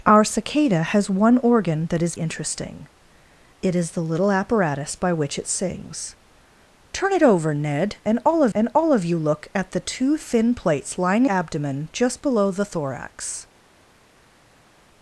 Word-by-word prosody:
Our 215 0 +8
cicada 225 - +1
has 205 +4 +1
one 220 +6 +5
organ 185 -10 +2
that 170 -1 -1
is 170 -1 -1
interesting; 160 -3 -6 0.8
it 185 -2 0
is 170 -2 -1
the 175 - -4
little 165 +5 0
apparatus 190 - 0
by 185 -1 -1
which 150 -4 -2
it - - -8
sings. - - -5 0.8
Turn 390 +1 -1
it 360 -4 +2
over, 170 - +5
Ned, 150 +7 -2
and 215 +3 +1
all 315 0 +4
of 235 -8 +2
and 215 +3 +1
all 310 0 +4
of 220 -10 +3
you 170 0 -1
look 150 -1 -2
at 185 -1 -3
the 180 - -2
two 270 +10 -1
thin 240 -6 +1
plates 160 - -2
lying 195 +8 +3
abdomen 155 - -3
just 245 +3 -1
below 215 -9 +2
the 200 +1 -3
thorax. 150 -10 -7
190 Hz, 160 wpm, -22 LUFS, 160-230 Hz, 0.8 s, Our